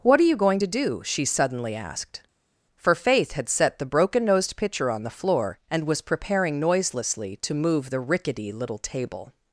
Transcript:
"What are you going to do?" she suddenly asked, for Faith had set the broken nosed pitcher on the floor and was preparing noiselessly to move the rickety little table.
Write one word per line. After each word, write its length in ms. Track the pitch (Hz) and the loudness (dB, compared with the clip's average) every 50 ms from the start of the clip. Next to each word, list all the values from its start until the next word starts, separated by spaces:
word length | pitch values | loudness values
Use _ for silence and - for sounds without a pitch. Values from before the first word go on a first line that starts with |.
| - | 8
"What 160 | 233 269 302 | 6 6 8
are 40 | 339 | 6
you 120 | 339 311 | 4 4
going 240 | 208 202 196 196 202 | 4 4 4 4 4
to 80 | 202 | 0
do?" 340 | 180 180 254 285 - 120 87 - | 0 0 -2 -2 -2 -2 -4 -6
she 220 | - - - 143 | -6 -4 -2 -2
suddenly 500 | - - - 143 131 127 123 120 113 107 | -2 2 0 0 0 0 -4 -4 -4 -6
asked, 460 | 110 104 82 71 - - _ - - _ _ _ _ _ _ _ _ _ _ _ | -6 -8 -8 -10 -10 -12 _ -16 -20 _ _ _ _ _ _ _ _ _ _ _
for 180 | _ - 175 170 | _ 0 0 0
Faith 380 | - - 240 262 254 156 - | 2 4 4 4 4 2 0
had 160 | - 143 120 - | -4 -6 -4 -4
set 300 | - - 165 135 - - | 0 2 2 2 2 -2
the 60 | 139 | -8
broken 400 | 131 - 151 180 196 - 240 233 | 0 4 4 4 4 2 0 2
nosed 300 | 214 196 190 185 - - | 4 2 2 2 -2 -4
pitcher 320 | - 214 202 - - 139 127 | -6 -6 -4 -2 -2 -2 -2
on 140 | 113 107 | -2 -2
the 80 | 110 117 | -6 -8
floor 480 | - - - 190 180 131 107 95 - _ _ _ | -10 -4 -2 0 0 2 0 -2 -6 _ _ _
and 160 | 156 165 156 | -4 -4 -2
was 160 | 151 156 - | -2 -2 -4
preparing 600 | - - 170 156 - - 202 190 185 160 147 143 | -2 -4 -4 -4 -2 -2 0 0 0 0 -2 -2
noiselessly 760 | 151 165 180 190 180 - - 127 113 - - 110 107 95 98 | 0 0 2 0 0 -2 -4 -4 -4 -4 -6 -6 -6 -10 -8
to 180 | _ - - 151 | _ -6 -4 -2
move 360 | 147 151 170 165 151 131 131 | 0 0 2 0 0 -2 -2
the 80 | 135 131 | -6 -6
rickety 540 | 127 127 170 - _ 151 120 117 104 101 | -2 -2 -2 -2 _ -6 -6 -6 -8 -8
little 260 | 104 113 123 120 110 104 | -6 -6 -6 -6 -6 -8
table. 540 | - - - 131 123 - - 92 95 131 _ _ _ _ | -8 -8 -6 -6 -6 -6 -8 -12 -14 -16 _ _ _ _